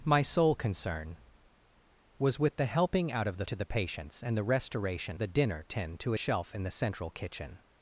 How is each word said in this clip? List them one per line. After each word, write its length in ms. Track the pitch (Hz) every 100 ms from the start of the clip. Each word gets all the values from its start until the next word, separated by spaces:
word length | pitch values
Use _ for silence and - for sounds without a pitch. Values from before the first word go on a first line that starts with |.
My 200 | 151 147
sole 320 | 139 - 165
concern 600 | 147 113 92 95 80 80 85 - - _ _ _ _ _ _ _ -
was 220 | 135 127
with 160 | 147
the 100 | -
helping 460 | 131 160 180 185 170
out 160 | 117 104
of 100 | 92
the 80 | 98
to 80 |
the 100 | 98
patients 580 | 104 117 92 - 76 -
and 140 | 123 110
the 60 |
restoration 760 | 104 131 - 117 98 90 - 85
the 80 | 107
dinner 400 | 90 131 78 -
tin 300 | - 82 82
to 160 | 123 110
shelf 400 | - 104 85 104
in 80 |
the 80 | 92
central 400 | - 117 - 82
kitchen. 480 | - 98 - - 90 _ _